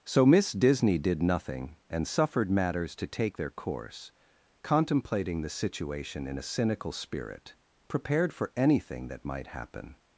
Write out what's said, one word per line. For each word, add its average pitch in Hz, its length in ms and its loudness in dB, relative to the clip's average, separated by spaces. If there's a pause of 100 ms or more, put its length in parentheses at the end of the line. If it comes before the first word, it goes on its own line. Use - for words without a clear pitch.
So 131 220 6
Miss 175 280 8
Disney 117 440 4
did 80 240 0
nothing, 80 560 -2 (100)
and 82 200 -2
suffered 131 420 0
matters 87 460 0
to 87 120 -6
take 110 300 -4
their 73 160 -4
course, - 600 -10 (500)
contemplating 113 800 0
the 78 80 -4
situation 73 760 -6
in 67 140 -6
a 67 40 -8
cynical 110 500 -4
spirit, - 640 -10 (340)
prepared 151 440 -2
for - 220 -6
anything 110 540 2
that 62 160 -12
might 67 220 -6
happen. 55 500 -12 (200)